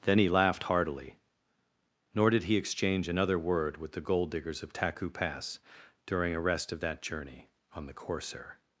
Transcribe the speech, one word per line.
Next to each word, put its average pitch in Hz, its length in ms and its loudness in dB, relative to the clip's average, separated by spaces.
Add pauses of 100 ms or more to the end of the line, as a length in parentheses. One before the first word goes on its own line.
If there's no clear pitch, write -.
Then 98 160 4
he 101 120 6
laughed 92 340 4
heartily. 78 540 0 (960)
Nor 107 160 6
did 110 140 4
he 101 120 2
exchange 95 520 0
another 92 300 2
word 82 400 0
with 78 160 -10
the - 80 -6
Gold 90 300 0
Diggers 80 320 -6
of - 100 -14
Taku 87 360 -4
Pass 76 500 -6 (460)
during 87 280 0
a 82 80 -2
rest 85 300 0
of 82 80 -8
that 80 220 -4
journey 71 480 -10 (240)
on 78 120 -8
the 69 80 -14
"Corsair." - 680 -8 (200)